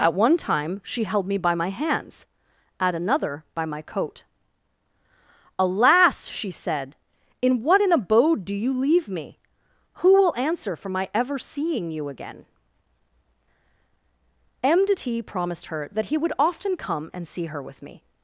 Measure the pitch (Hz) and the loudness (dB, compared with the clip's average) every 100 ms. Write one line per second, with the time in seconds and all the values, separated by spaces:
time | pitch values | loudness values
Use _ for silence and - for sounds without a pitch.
0 | 180 165 233 339 - 156 151 196 - - | 2 4 4 4 2 -2 -2 -6 -6 -4
1 | 196 202 185 196 170 170 180 196 320 254 | 0 0 0 0 0 0 -2 -2 -2 -2
2 | 90 - - _ _ _ _ _ 185 170 | -4 -10 -12 _ _ _ _ _ -2 0
3 | 175 285 180 147 _ - 160 151 - 202 | 0 0 -2 -6 _ -6 -4 -6 -6 -4
4 | 160 - _ _ _ _ _ _ _ _ | -4 -6 _ _ _ _ _ _ _ _
5 | _ _ _ _ _ - 185 190 247 349 | _ _ _ _ _ -2 0 4 4 6
6 | 349 - - - 208 - - 151 135 _ | 4 2 -8 -8 -8 -6 -4 -4 -6 _
7 | _ _ _ _ 254 254 254 381 392 330 | _ _ _ _ 0 2 4 4 4 2
8 | 185 220 302 277 170 202 233 254 269 349 | 4 4 6 2 -2 -4 -2 0 2 2
9 | 240 180 135 - _ _ _ _ _ - | 2 -8 -8 -16 _ _ _ _ _ 2
10 | 370 392 381 233 285 339 208 160 190 185 | 6 6 6 2 -2 -2 -4 -6 -4 -4
11 | 190 220 247 277 - - 330 269 170 156 | -2 -2 -2 -4 -6 -4 -2 -2 -2 -4
12 | 143 131 113 113 - _ _ _ _ _ | -6 -8 -12 -14 -20 _ _ _ _ _
13 | _ _ _ _ _ _ _ _ _ _ | _ _ _ _ _ _ _ _ _ _
14 | _ _ _ _ _ _ 269 349 392 392 | _ _ _ _ _ _ 2 4 4 0
15 | 254 233 226 185 175 175 - 156 147 214 | 0 -4 -4 -4 -2 -4 -6 -8 -4 -4
16 | 190 294 330 - 311 - 403 370 - 156 | -2 -2 -2 2 0 0 -4 -4 -4 -6
17 | 156 180 165 - 165 147 135 139 143 - | -6 -10 -8 -6 -6 -8 -10 -14 -18 -18
18 | _ _ | _ _